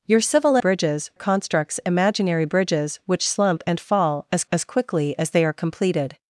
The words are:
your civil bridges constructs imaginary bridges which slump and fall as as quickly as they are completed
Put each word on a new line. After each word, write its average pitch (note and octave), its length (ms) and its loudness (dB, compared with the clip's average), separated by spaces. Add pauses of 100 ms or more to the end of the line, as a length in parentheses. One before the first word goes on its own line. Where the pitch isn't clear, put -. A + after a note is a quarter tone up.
your A3 120 4
civil D4 380 2
bridges F3+ 560 0
constructs F#3+ 720 -2
imaginary F3+ 600 2
bridges D#3+ 600 0
which F3+ 220 -2
slump F#3+ 400 0
and E3+ 140 -2
fall D#3+ 500 0
as F3+ 200 -2
as E3+ 140 -2
quickly D#3 520 -2
as D#3+ 140 -4
they E3 140 2
are D#3 80 0
completed E3 640 -4 (220)